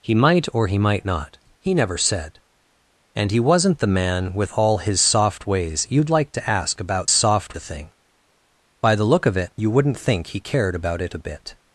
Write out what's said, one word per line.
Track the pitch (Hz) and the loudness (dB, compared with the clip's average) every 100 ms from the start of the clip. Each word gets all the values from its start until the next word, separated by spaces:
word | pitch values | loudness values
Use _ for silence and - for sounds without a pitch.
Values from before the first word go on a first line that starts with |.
He | - | 2
might | 110 139 175 - | 4 6 4 0
or | 117 104 | -2 0
he | 101 | 2
might | 104 101 | 2 0
not. | 98 85 78 - _ _ | -2 -4 -6 -16 _ _
He | 185 | -2
never | 180 107 85 | 0 0 0
said. | - 98 78 - _ _ _ _ _ _ _ | -2 -2 -6 -16 _ _ _ _ _ _ _
And | - 104 | -4 0
he | 113 | 2
wasn't | 120 175 190 156 | 2 2 2 0
the | 104 | 0
man, | 95 90 90 90 | 2 0 -2 -2
with | 95 98 - | -4 -2 0
all | 110 104 | 0 0
his | 104 95 | 0 0
soft | - 113 104 - | 2 2 2 -2
ways, | - 95 82 78 - | -2 -2 -2 -4 0
you'd | 131 151 | 0 2
like | 160 147 | 0 0
to | - - | -6 -2
ask | 101 - - | -2 -2 -6
about | 95 95 92 | -4 -4 0
soft | - 110 107 - | 2 2 2 -2
a | 95 | -14
thing. | - 78 80 _ _ _ _ _ _ _ _ _ | -12 -12 -14 _ _ _ _ _ _ _ _ _
By | 113 | 0
the | 107 | 2
look | 107 175 127 | 2 2 2
of | 92 | 0
it | 87 - | -4 -4
you | 107 | 0
wouldn't | 120 143 120 | 2 2 -2
think | - 98 82 | -2 -2 -2
he | 98 | -10
cared | - 139 98 | -4 -2 0
about | 87 85 85 | -2 -4 -4
it | 87 | -6
a | 82 | -6
bit. | - 78 - - _ | -10 -12 -16 -20 _